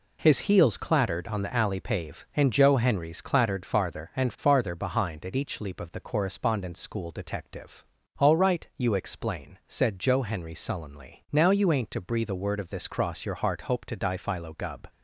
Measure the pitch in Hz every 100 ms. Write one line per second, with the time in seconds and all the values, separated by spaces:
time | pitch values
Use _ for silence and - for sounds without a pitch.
0 | _ _ 160 139 - 202 135 - - 151
1 | 113 85 98 107 98 120 107 95 - 101
2 | 78 - - - 139 117 139 135 123 101
3 | 82 85 - 139 110 98 - 110 90 78
4 | 80 - 127 - 147 139 95 87 95 104
5 | 90 78 92 120 143 - 101 87 87 92
6 | - 113 98 - 120 107 90 85 - 107
7 | 85 87 - 85 - - - - _ _
8 | _ - 143 160 190 175 - - 120 98
9 | - - 117 82 69 92 _ - 120 95
10 | 131 131 104 101 82 80 - 92 73 71
11 | 69 - _ 147 175 202 196 143 117 113
12 | 92 117 107 92 101 101 92 92 - -
13 | 92 85 - 92 101 87 - 123 - 104
14 | 98 92 - 90 82 82 87 67 - _